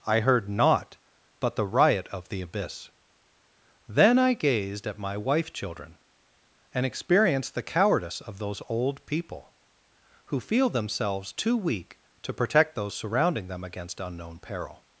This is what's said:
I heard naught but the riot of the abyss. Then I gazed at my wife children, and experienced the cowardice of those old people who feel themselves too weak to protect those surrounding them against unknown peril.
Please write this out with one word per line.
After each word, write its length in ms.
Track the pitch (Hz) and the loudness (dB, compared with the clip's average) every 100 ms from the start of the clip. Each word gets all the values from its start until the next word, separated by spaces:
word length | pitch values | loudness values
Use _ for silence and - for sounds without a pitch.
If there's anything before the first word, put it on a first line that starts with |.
I 160 | - 113 | 2 2
heard 280 | 113 123 101 | 4 2 2
naught 480 | 104 143 127 - - _ _ _ _ | 2 4 4 -2 -20 _ _ _ _
but 160 | 123 | -2
the 100 | - | 0
riot 420 | 101 113 151 101 - | 0 4 4 4 -2
of 200 | 95 - | -10 -6
the 120 | 98 | -6
abyss. 500 | 87 104 87 - - _ _ _ _ _ _ _ _ _ - | -4 -6 -6 -10 -18 _ _ _ _ _ _ _ _ _ -4
Then 300 | 104 156 247 | 6 6 6
I 160 | 254 | 4
gazed 540 | - 147 117 98 104 110 | 2 2 2 0 -4 -6
at 100 | 104 | -6
my 200 | 98 101 | -4 -4
wife 340 | 110 156 160 | 0 0 -2
children, 460 | - 98 85 78 82 _ _ _ _ _ _ _ | -8 -8 -8 -14 -18 _ _ _ _ _ _ _
and 120 | 127 | -4
experienced 720 | 131 - - 185 214 135 - | -2 -4 2 4 4 2 -2
the 80 | - | -8
cowardice 580 | - 165 208 143 87 - | -2 2 4 4 0 -10
of 180 | - 98 | -12 -6
those 220 | 104 101 - | -6 -6 -4
old 360 | 113 127 139 | 0 0 -4
people 480 | - 156 - 73 - _ _ _ _ _ _ _ | -4 -6 -4 -14 -16 _ _ _ _ _ _ _
who 140 | - 135 | -6 -6
feel 300 | - 233 262 | 0 0 2
themselves 640 | 135 107 - 107 98 95 | 0 -2 -2 -2 -2 -6
too 240 | - 220 240 | -4 0 0
weak 420 | 185 104 85 - _ _ | 0 -2 -6 -20 _ _
to 100 | - | -10
protect 440 | 120 120 151 160 | -2 4 4 4
those 200 | - 104 | 0 -6
surrounding 520 | - 104 117 170 131 92 | -6 -4 0 2 0 -6
them 160 | 90 | -8
against 360 | 90 92 87 - | -8 -8 -10 -8
unknown 400 | 92 87 85 82 | -8 -8 -10 -12
peril. 460 | - 95 82 80 _ _ | -8 -6 -6 -10 _ _